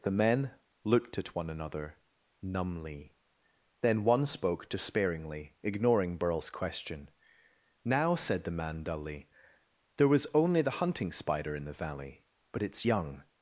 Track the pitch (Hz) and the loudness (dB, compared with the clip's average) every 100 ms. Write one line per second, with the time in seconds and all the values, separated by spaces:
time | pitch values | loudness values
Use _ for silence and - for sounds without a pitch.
0 | 101 98 110 127 135 - _ _ 107 117 | 0 4 4 4 0 -8 _ _ 4 4
1 | - - 90 90 82 78 80 78 76 - | 4 -6 -4 -4 -4 -6 -6 -6 -8 -12
2 | _ _ _ _ 95 92 90 85 78 73 | _ _ _ _ -6 -2 -2 -4 -8 -12
3 | 73 _ _ _ _ _ _ _ 120 110 | -16 _ _ _ _ _ _ _ 2 4
4 | 107 120 143 - 92 87 - 98 - 107 | 4 4 4 0 0 -2 -4 -2 0 0
5 | 95 82 80 76 73 _ 104 101 120 113 | 0 -2 -6 -10 -12 _ -6 0 2 4
6 | 90 85 87 82 - - 90 - - 76 | 2 0 0 0 -4 -6 -6 -6 -8 -10
7 | 71 _ _ _ _ _ _ _ 117 135 | -12 _ _ _ _ _ _ _ -2 0
8 | 165 170 - 90 87 82 80 80 80 80 | 2 2 2 0 -2 -4 -4 -6 -6 -6
9 | 76 73 - _ - _ _ _ _ - | -8 -10 -14 _ -20 _ _ _ _ 2
10 | 143 143 - 151 170 170 135 - 175 - | 4 6 4 2 4 2 2 0 -2 0
11 | 90 - - 76 76 73 71 76 80 71 | -2 -2 -2 -2 -2 -6 -8 -6 -8 -6
12 | 69 - _ _ _ - 104 - 117 107 | -12 -16 _ _ _ -6 -2 0 2 2
13 | 76 67 - _ | 0 -8 -16 _